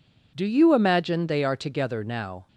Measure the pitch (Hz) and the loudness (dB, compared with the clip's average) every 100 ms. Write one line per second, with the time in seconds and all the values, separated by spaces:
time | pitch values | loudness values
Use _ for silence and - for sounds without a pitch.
0 | _ _ _ - 202 247 330 269 202 175 | _ _ _ -8 -2 4 6 6 4 2
1 | 175 170 165 147 139 135 151 135 131 117 | 0 -4 -2 -2 -2 -4 -6 -4 -4 -4
2 | 107 117 98 92 - | -6 -8 -8 -12 -18